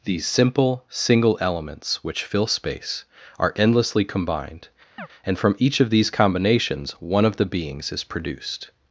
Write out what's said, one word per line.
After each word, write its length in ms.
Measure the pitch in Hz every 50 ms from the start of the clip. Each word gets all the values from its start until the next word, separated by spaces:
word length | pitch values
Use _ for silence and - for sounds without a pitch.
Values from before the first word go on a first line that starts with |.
| _
These 220 | 104 92 82 -
simple, 580 | - - - 127 127 131 - 135 127 127 127 _ _
single 480 | - - - - 120 117 117 113 107 -
elements 640 | 95 92 87 85 78 73 73 - - - - - -
which 200 | 85 78 - -
fill 240 | - - 101 107
space 580 | - - - - 78 67 65 - - - - - _ _ - - - -
are 160 | - - 90 -
endlessly 480 | - 107 110 117 120 117 - - 107 98
combined, 680 | - - 98 90 82 80 76 71 73 76 - - - _ _ - _ _ - - - - _ _
and 140 | 95 95 -
from 160 | - 104 101 -
each 200 | 127 139 - -
of 100 | 131 113
these 220 | 110 110 110 -
combinations 880 | - - 107 98 90 87 92 104 120 117 - - 78 71 71 - - _
one 260 | 85 85 92 101 104
of 120 | 110 101
the 80 | - 104
beings 480 | 90 101 90 80 71 69 71 - -
is 100 | - 76
produced. 680 | - _ - - - 80 71 - - - - - - - _ _ _ _